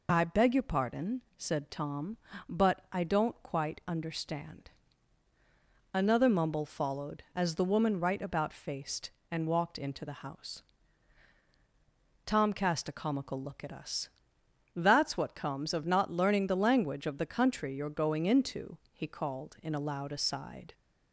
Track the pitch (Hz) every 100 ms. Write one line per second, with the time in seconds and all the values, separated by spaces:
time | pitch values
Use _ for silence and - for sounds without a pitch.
0 | - 170 170 202 247 262 - 151 123 139
1 | 185 247 _ _ - 151 143 - 147 143
2 | 165 226 - 196 - 165 190 - _ 185
3 | 170 202 233 - - 170 156 - - 165
4 | 160 - - 147 151 170 - _ _ _
5 | _ _ _ _ _ _ _ _ _ 190
6 | 196 226 254 190 160 151 151 - 143 139
7 | 143 156 - 180 175 160 180 214 226 190
8 | 175 202 185 170 156 - - 139 143 -
9 | - _ _ 165 160 170 175 - 139 135
10 | 147 135 135 - - - _ _ _ _
11 | _ _ _ _ _ _ _ _ _ _
12 | _ _ - 214 214 196 190 160 - -
13 | 156 139 135 135 139 - 143 135 131 -
14 | - _ _ _ _ _ _ - 175 247
15 | 311 - 147 - 156 135 156 165 156 185
16 | - 170 190 208 190 185 214 262 160 143
17 | 156 143 165 - 254 - 135 135 147 151
18 | 156 156 175 262 262 - - 165 _ _
19 | 151 - 151 131 151 - 170 151 147 143
20 | 143 143 - 135 120 - - _ _ _
21 | _